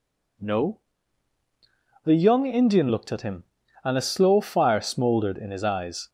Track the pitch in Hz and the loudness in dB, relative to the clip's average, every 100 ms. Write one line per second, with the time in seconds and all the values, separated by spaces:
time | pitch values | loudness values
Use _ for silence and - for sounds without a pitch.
0 | _ _ _ _ 104 104 165 220 _ _ | _ _ _ _ -4 -2 -2 -6 _ _
1 | _ _ _ _ _ _ _ _ _ _ | _ _ _ _ _ _ _ _ _ _
2 | 156 160 190 254 269 233 247 202 135 110 | 0 4 4 2 0 2 4 4 2 -2
3 | - 113 110 92 - _ _ _ 131 131 | -4 -8 -6 -10 -14 _ _ _ -4 -4
4 | - - 185 202 202 175 139 104 - - | -4 2 4 4 0 0 2 2 -2 -2
5 | 123 117 104 95 104 98 104 95 87 87 | 0 2 -2 -6 -10 -4 -4 -4 -8 -12
6 | - | -14